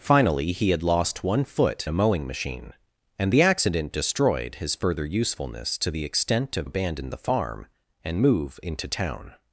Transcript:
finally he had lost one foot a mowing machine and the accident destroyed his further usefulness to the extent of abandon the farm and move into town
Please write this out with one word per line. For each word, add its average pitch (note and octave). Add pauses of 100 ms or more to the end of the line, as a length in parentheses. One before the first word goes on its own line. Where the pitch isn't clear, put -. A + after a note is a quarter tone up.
finally F2+
he F#2+
had E2
lost E2+
one G#2+
foot -
a D#2
mowing F#2
machine C2 (460)
and F#2+
the C3
accident F2
destroyed D#2
his -
further E2+
usefulness C#2+
to -
the D#2
extent A#2
of C#2+
abandon C#2+
the B1+
farm A#1+ (380)
and E2+
move F#2
into D#2+
town C#2+ (200)